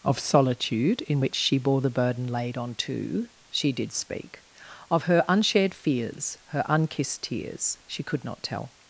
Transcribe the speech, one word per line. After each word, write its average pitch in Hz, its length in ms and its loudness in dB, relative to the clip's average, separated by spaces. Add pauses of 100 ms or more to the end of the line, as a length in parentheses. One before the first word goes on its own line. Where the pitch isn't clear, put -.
Of 135 160 2
solitude 131 840 2
in 147 180 2
which 135 160 0
she - 220 2
bore 135 240 2
the 135 80 2
burden 123 360 0
laid 120 300 -4
on 120 200 -6
two, 135 540 -4 (220)
she - 220 0
did 117 200 -4
speak. - 520 -8 (460)
Of 165 140 4
her 170 260 4
unshared 196 460 4
fears, - 640 -2 (100)
her 147 200 -2
unkissed 156 560 0
tears, - 640 -6
she - 180 -10
could - 200 -4
not - 200 -8
tell. 107 280 -6 (180)